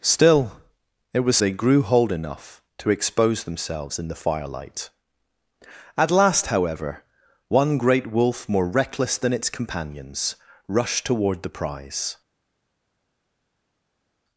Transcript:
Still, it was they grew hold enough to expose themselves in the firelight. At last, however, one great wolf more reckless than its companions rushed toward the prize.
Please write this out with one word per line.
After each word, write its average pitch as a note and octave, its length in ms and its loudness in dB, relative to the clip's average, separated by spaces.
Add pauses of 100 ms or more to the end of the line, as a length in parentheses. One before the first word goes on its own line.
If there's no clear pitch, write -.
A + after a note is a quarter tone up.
Still, D3+ 500 4 (600)
it B2 60 2
was B2 180 2
they G2+ 140 4
grew B2 320 2
hold A#2+ 280 2
enough D#2+ 520 -8 (160)
to - 100 -2
expose A2+ 540 2
themselves D#2 560 -6
in E2 100 -6
the E2+ 60 -6
firelight. C#2+ 760 -6 (1040)
At D3+ 160 2
last, F#3+ 360 4
however, D#2+ 560 -2 (460)
one C#3+ 280 2
great B2+ 320 2
wolf A#2 400 0
more F#2+ 200 2
reckless B2+ 500 -2
than B2+ 160 0
its A2+ 160 -4
companions D2 880 -8 (320)
rushed A2 360 0
toward G2+ 380 0
the F2 60 -6
prize. C#2+ 680 -8 (2250)